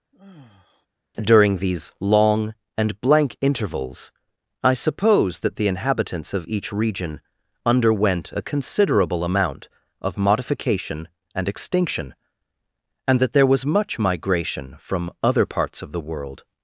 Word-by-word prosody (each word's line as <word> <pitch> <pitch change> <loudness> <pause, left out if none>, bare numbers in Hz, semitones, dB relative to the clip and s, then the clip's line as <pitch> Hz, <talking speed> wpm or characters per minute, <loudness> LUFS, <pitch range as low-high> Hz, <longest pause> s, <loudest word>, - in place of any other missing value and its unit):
During 105 -3 +6
these 90 -3 -3
long 105 +2 +3 0.2
and 110 -2 -1
blank 145 +1 +3
intervals 100 - -2 0.5
I 130 - +5
suppose 155 - +2
that - - -2
the 105 - +1
inhabitants 95 - -2
of 90 -4 -3
each 105 -2 -4
region 95 -8 -3 0.4
underwent 110 -8 +2
a - - -4
considerable 125 - +1
amount 90 -4 -1 0.3
of - - -4
modification 100 -6 -1 0.3
and 95 -1 -3
extinction, 100 - -1 0.9
and 130 -1 +4
that 130 +2 0
there 135 -1 +7
was 135 0 +2
much 200 - 0
migration 90 -7 -1
from 85 -2 -4
other - - +4
parts - - -3
of - - -11
the 85 - -3
world. 70 -3 -9
100 Hz, 125 wpm, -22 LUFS, 90-125 Hz, 0.9 s, there